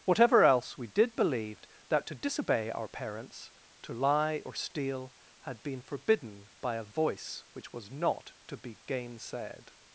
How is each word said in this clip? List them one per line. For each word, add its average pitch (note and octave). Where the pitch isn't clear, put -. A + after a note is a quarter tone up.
Whatever A3+
else C3+
we A#2+
did A3+
believed A#2
that D3
to D3
disobey B2
our A2+
parents, -
to C3+
lie D3
or C3
steal, C3+
had B2+
been C3+
forbidden A2+
by A#2+
a A2+
Voice A#2
which -
was A2
not D3
to C3+
be A#2
gainsaid. A#2+